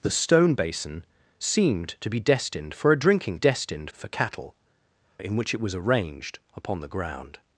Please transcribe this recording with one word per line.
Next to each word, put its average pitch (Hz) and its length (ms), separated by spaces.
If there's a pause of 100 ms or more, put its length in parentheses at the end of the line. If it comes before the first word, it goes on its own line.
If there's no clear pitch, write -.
The 104 60
stone 165 460
basin 82 480 (340)
seemed 104 520 (120)
to - 80
be 113 100
destined 82 540
for - 180
a 151 60
drinking 147 400
destined 78 560
for - 160
cattle, - 480 (640)
in 101 200
which 113 180
it 110 60
was 98 140
arranged 90 640 (180)
upon 90 240
the 73 80
ground. 71 500 (180)